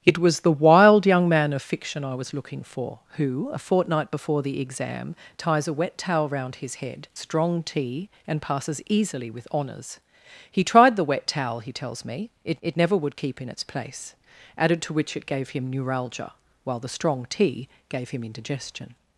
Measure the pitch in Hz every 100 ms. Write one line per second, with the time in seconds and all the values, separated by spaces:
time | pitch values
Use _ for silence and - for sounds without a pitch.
0 | - 165 175 156 175 143 156 170 208 208
1 | 196 180 175 160 147 139 - - - 156
2 | 139 127 131 143 - 135 - - 117 113
3 | _ - 139 127 254 - - 185 170 156
4 | 131 151 - 147 139 139 131 131 123 123
5 | 131 170 - - 170 156 147 147 170 -
6 | - 165 151 139 127 - 131 - 131 135
7 | 147 - - 160 170 170 160 156 123 131
8 | 202 _ - 156 - 139 - 147 - 214
9 | 208 139 120 117 - 151 135 110 - -
10 | _ _ - - - - 185 233 254 214
11 | 147 135 - 151 127 117 113 - 123 117
12 | 120 123 220 _ - 160 175 165 170 196
13 | 147 - 143 - 127 - - 139 117 -
14 | - _ _ - - - 160 170 - 156
15 | 151 147 - 139 127 139 127 131 127 131
16 | 123 - - _ _ _ - 120 113 -
17 | 170 131 123 - 190 117 131 _ _ 135
18 | 123 131 113 113 113 135 - - 120 -
19 | _